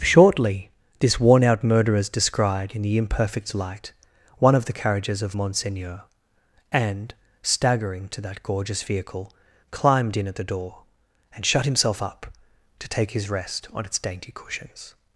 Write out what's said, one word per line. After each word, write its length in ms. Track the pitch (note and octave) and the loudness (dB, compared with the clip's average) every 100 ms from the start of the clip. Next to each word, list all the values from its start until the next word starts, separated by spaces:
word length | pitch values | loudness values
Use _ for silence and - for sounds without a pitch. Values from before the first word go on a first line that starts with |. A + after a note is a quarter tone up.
Shortly, 680 | - D#3+ G3 - A2+ G2 - _ _ _ | 6 8 8 6 -2 -4 -10 _ _ _
this 200 | B2+ - | 0 4
worn 240 | A#2 B2+ | 6 8
out 200 | B2 A2+ | 6 4
murderers 460 | A#2 A2+ A2+ G#2 G2 | 4 2 4 0 -2
descried 640 | - - - G2+ F#2+ F#2+ | -2 -2 0 0 -2 -6
in 80 | A2 | -4
the 160 | G#2 A2 | 0 0
imperfect 580 | G#2+ - G#2+ A#2 - | 0 0 0 -2 -6
light 380 | G2+ F#2 F#2+ - _ _ _ _ _ | -6 -6 -10 -16 _ _ _ _ _
one 160 | B2+ | 6
of 100 | C3+ | 6
the 80 | A2+ | 0
carriages 480 | - A2 G2+ G2 G2+ | -2 0 0 -2 -4
of 160 | G#2 | -4
Monseigneur, 720 | G2+ G2 F#2+ - F#2+ F2+ F2+ - _ _ _ _ _ _ | -4 -4 -4 -6 -8 -10 -12 -18 _ _ _ _ _ _
and, 420 | C#3 A2 G2 A2 - _ _ | -2 0 -4 -10 -16 _ _
staggering 680 | - - C3 A#2+ G#2 F#2 F#2+ | -4 0 2 2 -2 -8 -10
to 120 | - | -10
that 220 | G2+ F#2+ | -10 -10
gorgeous 400 | - G2 G2 G2+ | -4 -4 -2 -6
vehicle, 500 | - G2 - F#2+ F#2+ _ _ _ _ | -4 -4 -4 -10 -12 _ _ _ _
climbed 440 | - D3 C3+ A2+ | 2 4 4 2
in 120 | G#2 G2 | -2 -4
at 80 | |
the 80 | F#2+ | -6
door, 400 | F#2 F#2+ F2+ - _ _ _ _ _ | -6 -6 -8 -14 _ _ _ _ _
and 120 | - | -6
shut 200 | F#2+ C3+ | 0 0
himself 360 | C3 B2+ A#2 G#2 | 2 0 0 0
up 260 | G2 - - - _ _ _ _ | -6 -8 -18 -20 _ _ _ _
to 80 | - | -6
take 240 | - G#2+ | -2 -2
his 180 | A2+ G2+ | -2 -4
rest 380 | G2+ F2 - - | -6 -6 -10 -10
on 120 | A2 | -10
its 140 | G#2 - | -6 -6
dainty 320 | G2+ F#2 - | -6 -10 -14
cushions. 600 | - - - - - - _ _ | -16 -10 -12 -12 -18 -20 _ _